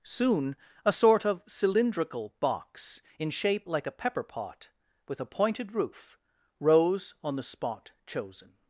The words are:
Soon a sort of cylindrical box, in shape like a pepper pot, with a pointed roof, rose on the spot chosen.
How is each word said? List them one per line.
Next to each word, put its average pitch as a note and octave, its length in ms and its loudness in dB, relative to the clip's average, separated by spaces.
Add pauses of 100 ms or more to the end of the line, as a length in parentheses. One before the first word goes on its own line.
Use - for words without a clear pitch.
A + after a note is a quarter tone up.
Soon D#3+ 520 0 (280)
a G#3 80 4
sort A3 340 6
of G3 220 -2
cylindrical F#3+ 920 0
box, - 600 -2 (160)
in D#3 120 -4
shape G3+ 380 -2
like D#3+ 200 -4
a C#3 100 -8
pepper - 260 -6
pot, - 460 -12 (400)
with C#3 120 -8
a E3+ 60 -6
pointed G#3+ 480 -2
roof, - 440 -6 (420)
rose E3 540 4 (100)
on C#3+ 120 -4
the C3 60 -6
spot - 500 -6 (140)
chosen. - 500 -10 (140)